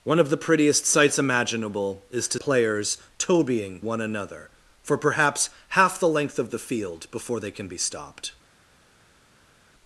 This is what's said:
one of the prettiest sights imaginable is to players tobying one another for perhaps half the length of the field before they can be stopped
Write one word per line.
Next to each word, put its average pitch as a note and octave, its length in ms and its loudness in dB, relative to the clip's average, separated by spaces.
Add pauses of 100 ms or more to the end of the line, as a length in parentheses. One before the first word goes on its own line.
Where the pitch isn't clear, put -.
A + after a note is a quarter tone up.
one D3+ 140 2
of D3 140 4
the D#3 60 2
prettiest D3+ 500 4
sights D3 320 4
imaginable A2 880 -2
is A#2+ 200 -4
to B2 100 -4
players A2 580 0 (200)
tobying A#2 640 0
one A2+ 220 -4
another G2+ 480 -8 (340)
for C#3+ 140 0
perhaps C#3+ 520 2 (200)
half F#3 320 4
the F3 80 4
length D3 280 0
of A#2+ 140 -4
the A#2 80 -6
field F#2+ 540 -8
before A#2 260 -6
they G2+ 140 -8
can G2 160 -10
be F2+ 80 -12
stopped - 560 -8 (1500)